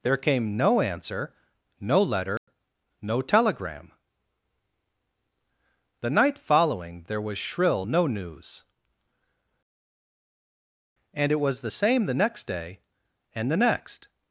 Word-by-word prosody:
There 135 Hz, +2 st, +2 dB
came 125 Hz, -7 st, 0 dB
no -, -, +4 dB
answer, -, -, -4 dB, 0.5 s
no -, -, +3 dB
letter, -, -, -2 dB, 0.5 s
no 110 Hz, +4 st, -1 dB
telegram! 215 Hz, -, +1 dB, 2.1 s
The -, -, -3 dB
night 285 Hz, +1 st, +3 dB
following, 90 Hz, -, +1 dB
there 105 Hz, +5 st, -5 dB
was 105 Hz, -1 st, -6 dB
shrill 175 Hz, -, 0 dB
no 165 Hz, -, +2 dB
news. 90 Hz, -, -7 dB, 2.5 s
And 145 Hz, 0 st, +1 dB
it 150 Hz, -, +1 dB
was 135 Hz, -2 st, -1 dB
the 115 Hz, -4 st, -5 dB
same 220 Hz, -, +2 dB
the -, -, -2 dB
next 210 Hz, +2 st, 0 dB
day 90 Hz, 0 st, -7 dB, 0.5 s
and 110 Hz, +4 st, -3 dB
the 160 Hz, -, +1 dB
next. 240 Hz, +5 st, 0 dB
130 Hz, 115 wpm, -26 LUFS, -, 2.5 s, no